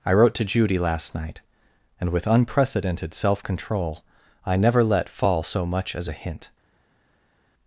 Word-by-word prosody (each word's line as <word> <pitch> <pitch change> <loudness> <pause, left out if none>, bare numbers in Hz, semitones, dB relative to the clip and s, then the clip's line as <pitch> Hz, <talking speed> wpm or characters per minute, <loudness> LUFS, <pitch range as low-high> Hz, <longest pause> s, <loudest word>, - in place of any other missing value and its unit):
I 90 - +2
wrote 115 +4 +7
to 115 - 0
Judy 100 -2 +2
last 80 -2 0
night, 80 0 -9 0.6
and 90 - -2
with 90 +3 -2
unprecedented 110 - +1
self 100 0 +1
control 90 -3 -5 0.4
I 95 - 0
never 120 +5 +5
let 100 -5 +1
fall 90 -5 0
so 90 +2 -2
much 95 +2 -3
as 85 -1 -3
a 80 - -6
hint. - - -10
95 Hz, 155 wpm, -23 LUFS, 85-110 Hz, 0.6 s, wrote